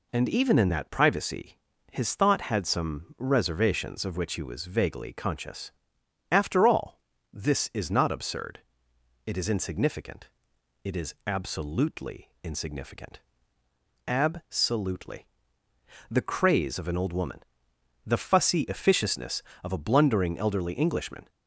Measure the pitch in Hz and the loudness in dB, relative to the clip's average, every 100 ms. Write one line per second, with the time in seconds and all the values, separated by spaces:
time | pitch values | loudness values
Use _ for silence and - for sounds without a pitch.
0 | _ 120 127 233 269 151 92 80 - - | _ 0 2 2 4 6 6 2 -2 2
1 | 151 85 - - - _ _ _ _ - | 2 2 -6 -8 -10 _ _ _ _ -4
2 | 120 - - 98 - 107 92 87 82 73 | -4 2 4 4 2 -2 0 -2 -2 -4
3 | 82 - 131 135 87 80 107 90 55 50 | -10 -8 2 2 2 2 2 2 -6 -6
4 | 98 85 85 - 67 60 90 101 90 60 | -6 -4 -4 -4 -8 -8 -4 0 0 -2
5 | 58 - 104 80 - - - _ _ _ | -10 -4 -4 -4 -8 -12 -16 _ _ _
6 | _ _ _ 185 196 185 226 127 - _ | _ _ _ 0 2 4 4 4 -2 _
7 | _ _ _ 107 113 139 - 113 78 107 | _ _ _ -4 0 0 0 -4 0 2
8 | 143 71 - - 50 - _ _ _ _ | 2 -2 -6 -8 -8 -14 _ _ _ _
9 | _ _ - 90 87 101 - 80 147 - | _ _ -6 -4 0 0 0 0 0 0
10 | - - - _ _ _ _ _ 98 87 | -12 -16 -20 _ _ _ _ _ -6 -4
11 | 76 - - 95 90 - 73 85 151 - | -6 -8 -4 -4 -4 -6 -4 0 -2 -2
12 | 64 50 - _ 82 76 80 73 65 - | -10 -10 -18 _ -8 -6 -6 -8 -10 -14
13 | - - _ _ _ _ _ _ _ _ | -16 -16 _ _ _ _ _ _ _ _
14 | - 127 156 165 _ - - 117 92 92 | -4 0 0 -2 _ -4 -2 0 -2 -4
15 | - - _ _ _ _ _ _ _ - | -8 -12 _ _ _ _ _ _ _ -20
16 | - 120 - - 185 143 69 76 85 87 | -2 -2 -2 2 4 4 2 -4 -2 -2
17 | 92 85 80 - _ _ _ _ _ _ | 0 0 -2 -6 _ _ _ _ _ _
18 | - 113 - 185 - 175 - - - 190 | -2 -2 4 2 4 0 -2 2 2 4
19 | - - 62 - - - 90 90 76 131 | 0 -4 -6 -8 -10 -12 -4 -4 4 6
20 | 151 107 90 76 107 98 87 - 165 110 | 6 4 2 0 0 0 -2 0 0 0
21 | - - - _ | -6 -14 -18 _